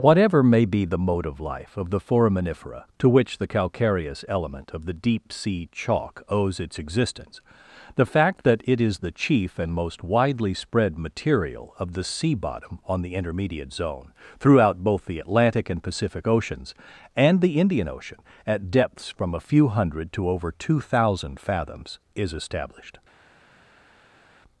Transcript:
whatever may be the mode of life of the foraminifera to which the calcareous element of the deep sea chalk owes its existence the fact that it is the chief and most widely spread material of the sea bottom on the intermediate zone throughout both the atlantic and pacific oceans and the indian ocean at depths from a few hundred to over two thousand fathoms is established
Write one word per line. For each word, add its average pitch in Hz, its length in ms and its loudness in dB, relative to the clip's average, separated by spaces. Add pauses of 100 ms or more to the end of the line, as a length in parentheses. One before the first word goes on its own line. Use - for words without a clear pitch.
whatever 165 400 6
may 117 240 6
be 101 180 0
the 90 140 -2
mode 87 300 -2
of 73 120 -10
life 76 380 -10
of 90 140 -6
the 98 80 0
foraminifera 92 840 0 (120)
to - 100 4
which 123 300 4
the 104 80 -4
calcareous 92 800 -2
element 76 460 -6
of 80 140 -10
the 90 80 -6
deep 110 360 -2
sea 87 400 -6
chalk - 560 -6
owes 101 320 -2
its 82 200 -10
existence 85 600 -6 (580)
the 127 80 4
fact 160 380 0
that 117 220 2
it 127 160 2
is 110 160 0
the 87 140 -8
chief 101 480 -2
and 85 160 -4
most 85 280 -4
widely 113 520 0
spread 104 420 0
material 80 800 -4
of 87 160 -6
the 90 100 -4
sea - 300 -4
bottom 82 540 -8
on 92 160 -2
the 90 100 -8
intermediate 85 600 -6
zone 71 380 -8 (280)
throughout 107 440 6
both 101 220 2
the 85 140 -8
atlantic 113 520 2
and 87 140 -4
pacific 92 460 -6
oceans 76 460 -2 (420)
and 170 240 4
the 170 180 2
indian 160 300 2
ocean - 300 -14 (280)
at 101 240 -2
depths - 380 0
from 87 260 -4
a 82 60 -4
few 147 260 6
hundred 87 460 -2
to 90 160 -2
over 85 240 -2
two - 260 -2
thousand 104 640 -2
fathoms - 580 -6 (160)
is 95 180 -4
established - 680 -10 (1600)